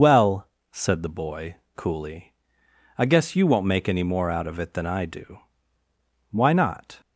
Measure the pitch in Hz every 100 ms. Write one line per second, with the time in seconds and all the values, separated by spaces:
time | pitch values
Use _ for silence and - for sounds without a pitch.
0 | 147 135 104 98 - _ _ - - 82
1 | 82 90 80 78 80 85 _ - 90 78
2 | 76 82 - _ _ _ _ _ _ -
3 | 127 165 156 180 185 113 95 95 95 90
4 | 90 92 87 85 82 85 82 - 85 92
5 | 87 - - 92 _ _ _ _ _ _
6 | _ _ _ 104 131 175 127 - - -
7 | _